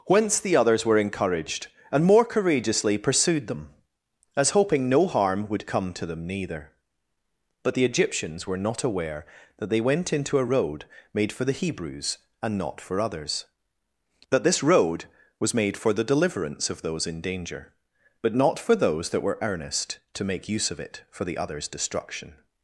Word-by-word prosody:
Whence 210 +3 +5
the 190 -5 +1
others 115 -1 +5
were 110 -1 +5
encouraged, 100 -5 -1 0.2
and 140 +3 +3
more 210 +6 +8
courageously 115 - +2
pursued 140 - +3
them, 75 0 -8 0.7
as 140 0 +4
hoping 160 -11 +3
no 140 +7 +6
harm 100 - 0
would 105 -1 -5
come 95 -4 -2
to - - -7
them 85 0 -8
neither: 85 -5 -7 0.9
but - - -1
the 130 0 +4
Egyptians 95 -8 -1
were 95 -1 -3
not 110 +4 -3
aware 80 - -4 0.3
that - - -7
they 110 0 +2
went 145 +9 +1
into 145 -2 +1
a 130 - +1
road 120 - -1 0.3
made 105 -1 0
for - - -4
the 135 - +1
Hebrews, 90 - -4 0.2
and 110 -2 -2
not 95 - -6
for 95 +3 -4
others; 80 -9 -4 0.8
that - - +2
this - - +4
road 85 +1 +4 0.3
was 110 - 0
made 105 -4 +1
for 110 - +1
the 115 +2 -1
deliverance 140 - 0
of - - -8
those 80 0 -3
in 80 -1 -7
danger, 90 0 -7 0.5
but 115 - 0
not 130 +2 +3
for 230 -1 +3
those 80 - 0
that - - -2
were - - -1
earnest - - -3
to - - -5
make 95 -3 -5
use 105 +1 0
of - - -10
it - - -12
for - - -6
the - - -6
others' 75 - -5
destruction. - - -6
110 Hz, 180 wpm, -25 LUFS, 90-140 Hz, 0.9 s, more